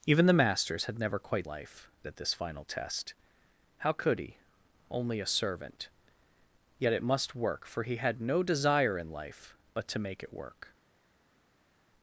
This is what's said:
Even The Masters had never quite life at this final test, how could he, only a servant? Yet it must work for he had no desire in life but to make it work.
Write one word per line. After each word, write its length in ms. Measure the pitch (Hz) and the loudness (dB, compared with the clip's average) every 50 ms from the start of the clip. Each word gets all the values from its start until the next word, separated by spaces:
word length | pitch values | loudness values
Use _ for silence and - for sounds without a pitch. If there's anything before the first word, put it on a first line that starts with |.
| - | 4
Even 180 | - 147 156 175 | 4 6 8 8
The 80 | 185 180 | 8 8
Masters 520 | 160 127 107 101 - - - 80 85 - | 8 8 6 4 2 0 -2 -2 -4 -4
had 120 | - 110 | -6 -4
never 220 | 113 110 104 104 98 | -2 -2 -2 -2 -4
quite 280 | - - 123 101 87 | -2 -2 -2 -2 -2
life 460 | 73 76 73 76 - - - - - _ _ - | -4 -8 -10 -10 -12 -16 -20 -20 -20 _ _ -14
at 120 | 76 - - | -14 -10 -4
this 140 | 73 - | -4 -4
final 320 | - - 85 82 78 71 73 | -2 -2 -4 -6 -6 -8 -10
test, 500 | - - - - 73 - - - - - _ _ _ _ _ _ _ _ _ _ _ _ _ | -8 -6 -6 -6 -6 -6 -8 -8 -10 -14 _ _ _ _ _ _ _ _ _ _ _ _ _
how 160 | - 151 160 | -2 -2 -2
could 240 | - - 151 123 - | 0 0 0 0 0
he, 180 | 67 - - - _ _ _ _ _ _ _ _ _ _ | -4 -12 -14 -20 _ _ _ _ _ _ _ _ _ _
only 320 | - 123 123 120 113 107 | -4 -2 -2 0 -2 -2
a 40 | 95 | 0
servant? 640 | - - - 113 101 90 78 73 - - - - - _ _ _ _ _ _ _ _ _ _ _ _ _ _ _ _ _ _ | 0 0 0 0 0 -2 -4 -8 -14 -12 -14 -16 -16 _ _ _ _ _ _ _ _ _ _ _ _ _ _ _ _ _ _
Yet 140 | 131 117 | 2 2
it 100 | 113 - | 2 2
must 320 | - 120 131 135 - - - | 2 2 2 2 0 -4 -4
work 320 | 123 117 101 76 - - | -2 0 0 0 -2 -8
for 180 | - - - 110 | -8 -6 -4 -4
he 120 | 117 123 | -2 -4
had 240 | 110 117 123 110 107 | 0 0 -2 -2 0
no 220 | 110 120 147 180 | -2 0 0 0
desire 560 | 185 175 165 139 139 147 143 147 139 113 95 87 | 2 2 0 2 4 4 4 6 4 2 2 -2
in 120 | 85 80 | -4 -6
life 460 | 78 76 73 76 - - - - - _ _ _ _ | -8 -10 -10 -10 -12 -16 -18 -20 -20 _ _ _ _
but 140 | 110 107 - | -6 -6 -4
to 100 | - - | -6 -4
make 240 | 104 98 95 - | -4 -4 -6 -10
it 120 | - - - | -12 -12 -10
work. 340 | 87 73 62 - _ - - _ _ _ _ _ _ _ _ _ _ _ _ _ _ _ _ _ _ _ _ _ _ _ _ _ _ | -10 -12 -12 -14 _ -20 -20 _ _ _ _ _ _ _ _ _ _ _ _ _ _ _ _ _ _ _ _ _ _ _ _ _ _